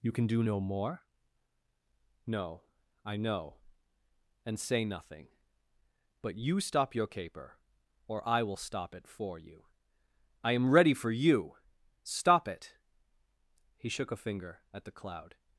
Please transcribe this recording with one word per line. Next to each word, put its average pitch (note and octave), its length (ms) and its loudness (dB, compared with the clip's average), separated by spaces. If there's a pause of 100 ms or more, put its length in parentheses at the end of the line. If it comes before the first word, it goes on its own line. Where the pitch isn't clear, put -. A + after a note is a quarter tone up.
"You A2+ 100 0
can A#2+ 140 2
do A2+ 180 2
no G#2+ 200 2
more? G2 420 -2 (1200)
No, F#2 380 -4 (400)
I G#2 140 -6
know, G2+ 400 -4 (880)
and A2 120 -6
say A#2 280 0
nothing. D#2+ 420 -6 (960)
But G2+ 160 -6
you D#3 240 0
stop C#3 340 0
your A2 120 2
caper D#2+ 500 -12 (500)
or A2 200 -6
I A#2 140 4
will G2+ 160 -2
stop - 380 -8
it F2+ 120 -16
for F#2+ 300 -6
you. D#2+ 280 -18 (760)
I A#2+ 100 2
am B2 180 4
ready D#3 240 8
for A#2 160 -4
you! B2 460 4 (440)
Stop - 460 2
it!" - 300 -12 (1000)
He - 100 -10
shook B2 240 -6
a A#2 60 -6
finger F#2 440 -8 (120)
at G2+ 120 -14
the - 120 -14
cloud. E2+ 380 -12 (240)